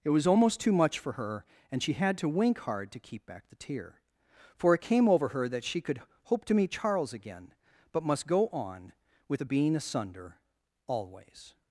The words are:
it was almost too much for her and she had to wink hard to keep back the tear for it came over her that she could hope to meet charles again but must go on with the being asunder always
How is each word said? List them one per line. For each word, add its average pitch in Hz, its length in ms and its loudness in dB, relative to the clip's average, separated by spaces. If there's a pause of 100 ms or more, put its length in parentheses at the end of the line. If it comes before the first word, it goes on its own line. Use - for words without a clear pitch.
it 156 60 -2
was 147 180 4
almost 220 320 4
too 226 120 2
much 165 280 2
for 131 140 -8
her 107 320 -8 (260)
and 131 100 -4
she 156 120 -2
had 190 240 0
to 170 120 -2
wink 220 300 0
hard 101 320 -8
to 117 80 -16
keep - 260 -16
back - 240 -18
the - 60 -20
tear 101 460 -12 (560)
for 175 160 6
it 165 80 2
came 240 260 4
over 151 220 4
her 127 180 -2
that 123 160 -4
she - 180 -4
could 131 200 -4 (220)
hope 233 220 -2
to 220 80 2
meet 202 180 2
charles 190 420 -2
again 101 400 -16 (380)
but 160 120 -2
must 147 240 0
go 185 200 2
on 92 460 -8 (340)
with 143 140 -2
the 143 60 -4
being 143 320 2
asunder 92 640 -6 (480)
always 95 680 -10 (160)